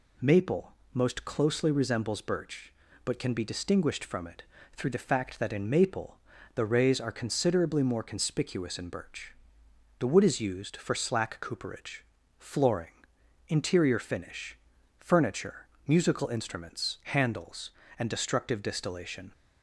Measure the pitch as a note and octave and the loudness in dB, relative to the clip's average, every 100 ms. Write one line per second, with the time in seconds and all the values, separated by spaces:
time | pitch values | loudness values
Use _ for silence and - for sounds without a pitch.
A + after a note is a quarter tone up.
0 | _ _ B2+ F3+ F3+ F#2 - - _ B2 | _ _ 6 6 6 -4 -6 -20 _ 0
1 | B2 - - - D3 - D#3+ C#3+ B2 A2+ | 0 -2 -8 0 0 2 0 2 2 0
2 | A2 G2+ - F#2+ - - - _ _ - | -2 -4 -4 -4 -6 -16 -16 _ _ -10
3 | - A#2+ B2 A#2 A2+ - - G3+ D3+ - | -6 -2 -2 -2 -2 -4 2 4 4 -2
4 | - F#2+ F2 - - - - - - B2 | -6 -8 -8 -14 -20 -20 -20 -6 -6 -6
5 | - C3 C3 - G#2+ G#2 G2+ D3 F#3+ F#2 | 0 0 0 -4 -4 -2 0 4 4 2
6 | - - _ - - - G#2+ A#2+ C3 B2+ | -12 -18 _ -20 -10 -4 2 4 4 2
7 | A2+ - A#2 - F3+ F3+ E3 D3+ C3 A#2 | -2 -6 -6 0 2 2 2 2 2 0
8 | - G#2 - - D3 G2 F2 - F2 E2+ | -4 -6 -4 -4 -4 -6 -6 -8 -8 -10
9 | - - - - - _ - _ _ _ | -12 -16 -16 -20 -20 _ -20 _ _ _
10 | B2 F3 G#3 - G#2 F#2 G#2 - - B2 | 4 6 6 2 -4 -4 -10 -14 -4 -4
11 | - A#2 A2 - - A#2 G2 G2 - - | 0 -2 -2 -6 -10 -8 -10 -12 -14 -16
12 | _ _ _ _ - - C3+ F#2+ E2 _ | _ _ _ _ -6 4 4 4 -4 _
13 | _ _ _ _ - D#3+ - F3+ D3 A2+ | _ _ _ _ -2 0 4 4 4 2
14 | - G#2 E2+ - - - _ _ _ _ | -2 -8 -8 -14 -14 -16 _ _ _ _
15 | - F3 A#2+ - G2 - - _ - D#3+ | 2 4 4 -2 -10 -14 -20 _ 2 4
16 | E3+ D3+ C#3 A#2 - F2+ E2 - - - | 4 0 -2 -4 -6 -10 -12 -6 -6 -6
17 | - C#3 B2+ G2+ - - - _ - - | -2 0 0 -2 -10 -14 -16 _ -20 -6
18 | A2+ G#2+ - C3 - A2+ G#2 - G2+ F2+ | -4 -4 -2 -2 -2 -4 -4 -6 -8 -8
19 | F2 - F#2+ _ _ _ | -10 -12 -14 _ _ _